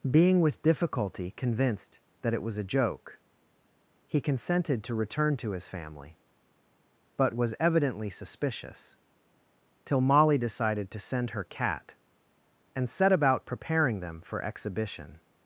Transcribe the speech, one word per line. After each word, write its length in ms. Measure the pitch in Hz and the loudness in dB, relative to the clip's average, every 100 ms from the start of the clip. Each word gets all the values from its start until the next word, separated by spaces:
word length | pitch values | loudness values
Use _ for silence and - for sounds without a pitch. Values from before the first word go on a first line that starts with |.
| 135 | 4
Being 320 | 147 175 185 | 6 6 6
with 220 | 160 - | 4 2
difficulty 640 | 151 160 170 127 101 - 90 | 2 2 0 0 -2 -4 -8
convinced 680 | - 123 113 131 104 - - _ _ | -2 -2 2 0 0 -8 -18 _ _
that 100 | 120 | -2
it 80 | 107 | -2
was 160 | 104 104 | -2 -4
a 60 | |
joke, 580 | 95 135 113 71 - - _ _ _ _ _ _ _ _ _ | 0 2 0 -2 -14 -20 _ _ _ _ _ _ _ _ _
he 120 | 151 | -2
consented 640 | 151 131 - 180 170 120 | 0 -2 0 -2 0 -2
to 120 | - | -2
return 420 | 110 107 - 151 139 | -4 -2 0 0 0
to 140 | 113 | -4
his 160 | 92 - | -6 -6
family, 500 | 90 78 73 71 82 _ _ _ _ _ _ _ _ _ - | -10 -10 -12 -16 -20 _ _ _ _ _ _ _ _ _ 0
but 180 | 131 | 0
was 180 | 120 120 - | 2 -2 2
evidently 500 | 165 165 143 98 107 | 2 2 0 -2 -6
suspicious, 880 | - 98 - 143 - 62 - - - _ _ _ _ _ _ _ _ | -6 -8 -4 -4 -4 -12 -14 -16 -18 _ _ _ _ _ _ _ _
till 160 | - 135 | 0 2
Molly 380 | 131 143 156 143 | 6 6 6 4
decided 500 | 117 - 113 104 98 | 0 0 0 0 -4
to 80 | 107 | -8
send 320 | - 127 117 | -4 -2 -2
her 140 | 107 | -6
cat, 540 | 92 - 117 80 - - _ _ _ _ _ _ _ | -8 -4 -4 -4 -10 -20 _ _ _ _ _ _ _
and 140 | 135 127 | -6 -4
set 220 | - 190 | 2 2
about 340 | 180 139 127 | 4 4 2
preparing 540 | - 120 - 160 147 104 | -2 -10 -2 0 2 0
them 220 | 87 82 | -6 -10
for 220 | - 104 | -8 -6
exhibition. 800 | 107 - 107 95 107 - 76 85 _ _ | -6 -6 -6 -4 -6 -8 -14 -18 _ _